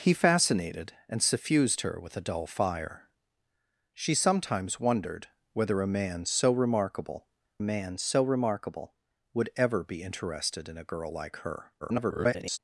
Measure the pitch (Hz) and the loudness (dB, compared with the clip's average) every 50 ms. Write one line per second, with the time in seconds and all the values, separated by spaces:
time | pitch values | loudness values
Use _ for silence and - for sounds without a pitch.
0 | - 185 175 - - 175 170 175 - - 127 95 87 82 87 82 82 - - _ | 6 4 4 6 6 6 6 6 4 4 2 0 0 -2 -6 -8 -10 -10 -14 _
1 | _ - - 117 - - - - - - 156 151 139 113 - - - 98 85 85 | _ -8 -2 0 2 2 2 0 0 2 4 4 4 4 2 0 -2 -4 -4 -6
2 | 87 85 - 104 90 - 90 82 82 - - - 104 92 87 82 80 80 - - | -10 -8 -8 -6 -4 -4 -4 -4 -6 -6 0 0 0 0 0 -2 -6 -8 -10 -14
3 | - _ _ _ _ _ _ _ _ _ _ _ _ _ _ _ _ _ _ - | -20 _ _ _ _ _ _ _ _ _ _ _ _ _ _ _ _ _ _ -6
4 | - - 156 - - 190 190 196 - - 120 95 95 95 - - 120 120 120 107 | -2 0 2 4 4 4 4 4 0 0 -2 -2 -2 -4 -4 0 2 2 2 2
5 | - - 85 85 - _ _ _ _ _ _ 107 110 101 104 95 98 98 98 101 | 0 -4 -8 -10 -12 _ _ _ _ _ _ -2 0 2 2 2 2 0 0 0
6 | 101 92 87 87 87 - - - - 127 123 127 127 120 117 107 98 92 - - | -2 -2 -4 -6 -4 -2 0 4 4 4 4 4 2 2 2 2 0 0 -4 -8
7 | 80 - 69 73 _ _ _ _ _ _ _ _ 104 104 107 104 95 92 90 - | -8 -8 -10 -10 _ _ _ _ _ _ _ _ -2 -2 -2 -2 -4 -6 -6 -6
8 | - - - 139 131 131 135 127 123 113 104 98 - - - 78 - - _ _ | -4 2 2 2 4 4 2 2 2 0 -2 -2 -6 -10 -10 -10 -14 -14 _ _
9 | _ _ _ _ _ _ _ 117 113 - _ - 127 120 117 95 80 - 92 80 | _ _ _ _ _ _ _ -2 -2 -2 _ 2 2 2 2 -2 -2 -4 -8 -8
10 | 87 95 92 - 104 90 80 73 - - - - 76 80 80 82 78 - 85 82 | -8 -8 -8 -6 -6 -6 -4 -4 -4 -6 -6 -6 -10 -10 -12 -12 -10 -8 -8 -6
11 | 82 78 80 80 78 76 - - - 85 78 - - - _ _ - - 117 120 | -6 -6 -6 -8 -8 -10 -12 -8 -8 -8 -8 -8 -12 -18 _ _ -4 -2 -2 0
12 | 120 101 - - - 120 - - - - - - | 0 0 -2 2 2 2 2 0 -4 -6 -6 -6